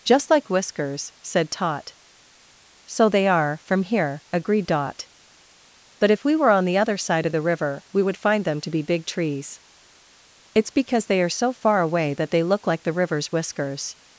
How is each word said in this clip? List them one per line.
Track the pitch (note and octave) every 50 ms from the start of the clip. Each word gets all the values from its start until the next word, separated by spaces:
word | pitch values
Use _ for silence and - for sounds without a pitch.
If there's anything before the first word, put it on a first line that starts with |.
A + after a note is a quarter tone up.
| -
"Just | - A#3 C#4+ - -
like | D#4+ D4 - -
whiskers," | F#3 F#3 F3+ - - - D3 C#3 C#3 D3 - - - -
said | - - - F3+ E3 D#3+
Tot. | - - F#3+ E3 D3+ C#3 - - - - - - - - - - - - - - - - - - - - -
"So | - - - A3+ G#3+
they | G3 G3+ F#3+
are, | G3 F#3 E3 D3+ D3 D3
from | D#3+ - - F#3+ F#3+
here," | F#3 F#3 A#3 G#3+ E3 C#3+ C#3 D3+ - -
agreed | - F3 D#3+ - G#3 G#3+ F3+
Dot; | - E3+ D3 C#3+ C3+ - - - - - - - - - - - - - - - - - - - - - -
"but | G#3 G3+
if | G#3+ G#3
we | - C#4+ D#4
were | D#4 D4+ A#3+
on | G#3 F#3+ F#3
the | F3+ F3+
other | G3 G#3+ A3+ G#3
side | F#3+ - - F3 D#3+ D#3+
of | E3
the | D#3 D#3+
river | D3+ E3+ E3+ D#3+ D#3+ C#3+ C#3 C#3+ - -
we | - G3
would | F#3+ G3 F#3
find | - - G#3 G#3+ G#3+ F#3+
them | E3 D3+ D3+
to | - E3
be | D#3 D#3+
big | D3 D3+ E3+ E3+ D#3+
trees. | - - F3+ E3+ D3+ C#3+ C#3 C#3 - - - - - - - - - - - - - - - - - - - - - -
It's | A3 A3 -
because | - C#4+ B3+ - B3+ A3+ -
they | - G3 F#3
are | F3+ E3+
so | - - A#3+ B3
far | B3+ - - A3 G#3+ G3
away | E3+ D#3+ E3 E3+ D#3+ D3 C#3+
that | C#3 D#3 D3+
they | - E3
look | E3 F3 G3 G#3 -
like | F#3+ E3 E3
the | - E3+
river's | D#3+ F3+ F3+ E3+ E3 D3 C#3+ -
whiskers." | - E3 E3 - - - C#3+ C#3 C#3 C#3+ - - - - - - -